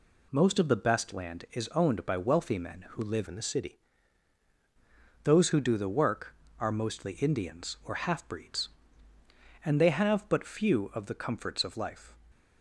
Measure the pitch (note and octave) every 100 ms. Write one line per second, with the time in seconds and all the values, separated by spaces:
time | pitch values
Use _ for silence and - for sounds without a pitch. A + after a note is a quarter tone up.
0 | _ _ _ C3+ F#3+ G3 D#3+ A2+ - A2+
1 | - G2 F2 E2+ - B2+ A2 D#3+ E3+ G2
2 | - F#2 G2 D#3+ - G2 E2+ F2+ - -
3 | G#2+ A2 G2 F#2 - C3+ G#2+ _ _ _
4 | _ _ _ _ _ _ _ _ _ -
5 | - _ - D#3+ F3 D3+ B2 A2 G2+ A2
6 | C#3 - - - - - A2 G#2+ A2 -
7 | G2+ F#2 D3 C3+ E2+ E2 - - - -
8 | - E3 - E2 - - - - _ -
9 | - - _ _ - - E3 D3 E3+ D3
10 | G#3 G#3 - E3 - - G#3+ B2+ G2 A2+
11 | G2 A2 - A2+ F#2+ - G2 A2 G2+ -
12 | - - - - _ _